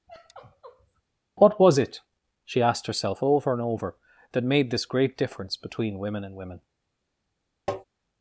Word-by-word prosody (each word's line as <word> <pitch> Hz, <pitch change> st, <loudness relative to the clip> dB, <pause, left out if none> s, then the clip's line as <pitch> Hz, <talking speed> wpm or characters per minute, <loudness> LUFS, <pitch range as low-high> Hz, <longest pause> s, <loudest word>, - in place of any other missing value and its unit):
What 210 Hz, -1 st, +7 dB
was 180 Hz, -7 st, +8 dB
it, 130 Hz, -, -2 dB, 0.4 s
she 125 Hz, -, -1 dB
asked 120 Hz, 0 st, +1 dB
herself 110 Hz, -1 st, -3 dB
over 140 Hz, -1 st, +3 dB
and 120 Hz, -, -3 dB
over, 115 Hz, -2 st, -5 dB, 0.4 s
that 125 Hz, -, -1 dB
made 135 Hz, 0 st, +2 dB
this 120 Hz, -, -1 dB
great 130 Hz, 0 st, 0 dB
difference 120 Hz, -8 st, -5 dB
between 105 Hz, -5 st, -7 dB
women 105 Hz, 0 st, -6 dB
and 95 Hz, 0 st, -15 dB
women? 90 Hz, -2 st, -14 dB
120 Hz, 130 wpm, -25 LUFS, 105-135 Hz, 0.4 s, was